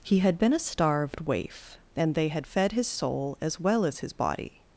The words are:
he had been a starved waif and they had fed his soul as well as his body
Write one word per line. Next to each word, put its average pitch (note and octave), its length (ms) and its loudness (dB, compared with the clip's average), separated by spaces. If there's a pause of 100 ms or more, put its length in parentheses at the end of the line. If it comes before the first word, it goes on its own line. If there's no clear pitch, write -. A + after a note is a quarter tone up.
he G3 160 4
had F#3 180 4
been A3+ 160 4
a D#4+ 60 2
starved D3 600 0
waif - 560 -6 (180)
and D#3+ 200 2
they D#3 140 2
had D3+ 180 -4
fed G3 280 0
his A#3 160 -2
soul C3+ 520 -4
as D#3 180 -4
well G3+ 260 2
as C#3+ 140 -2
his - 140 -8
body - 500 -4 (140)